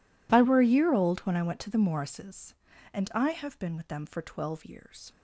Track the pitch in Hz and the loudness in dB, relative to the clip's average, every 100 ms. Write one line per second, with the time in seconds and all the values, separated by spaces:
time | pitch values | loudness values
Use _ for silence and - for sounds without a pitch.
0 | _ _ - 233 247 262 240 254 339 233 | _ _ 4 6 6 6 6 4 4 2
1 | 175 180 - 175 170 - - 220 196 156 | 2 -2 -2 -2 -4 -6 -4 0 0 0
2 | 139 - 196 - - _ _ - - - | -6 -12 -18 -20 -20 _ _ -20 -14 -8
3 | 190 220 285 330 285 - 175 165 - 147 | -6 -2 -2 -2 -10 -8 -8 -8 -8 -10
4 | 151 - - - 151 160 - - - - | -8 -10 -10 -8 -8 -8 -12 -20 -20 -20
5 | - _ | -20 _